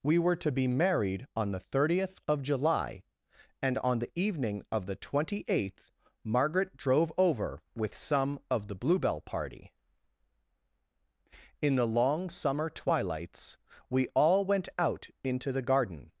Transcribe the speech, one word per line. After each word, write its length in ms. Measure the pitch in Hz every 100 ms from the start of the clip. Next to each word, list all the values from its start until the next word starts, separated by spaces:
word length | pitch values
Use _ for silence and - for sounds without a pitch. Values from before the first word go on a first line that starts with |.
We 140 | 143 170
were 180 | 170 175
to 140 | 156
be 160 | 131 127
married 600 | 123 185 147 98 95 127
on 160 | - 101
the 80 | 95
thirtieth 600 | _ 135 156 175 190 - -
of 140 | 147
July, 600 | 135 135 151 131 65 90 _ _ _ - - _
and 160 | 135 123
on 220 | 127 120
the 120 | 117
evening 480 | - 202 165 117 101 -
of 160 | 110 95
the 80 |
twenty 500 | 95 - 143 160 208 -
eighth 440 | 170 101 _ _ _ _ _
Margaret 520 | 110 120 147 175 190
drove 380 | - 135 139 165 -
over 420 | 185 120 87 71 _
with 200 | - 107
some 440 | - - 143 135 143 _
of 180 | 120 104
the 60 |
Bluebell 480 | 98 131 180 131 78
party. 520 | - 90 73 - - _ _ _ _ _ _ _ _ _ _ _ _ _ _ _ _ - - _
In 140 | 147
the 100 | 131
long 460 | 117 113 127 156 185
summer 360 | - 143 143 160
twilights 840 | - - 156 98 80 85 - - - _ - _
we 160 | 131 131
all 280 | 131 151 196
went 260 | 190 196 180 -
out 280 | 156 90 - _
into 280 | 131 127 143
the 100 | 131
garden. 480 | 123 135 113 78 - _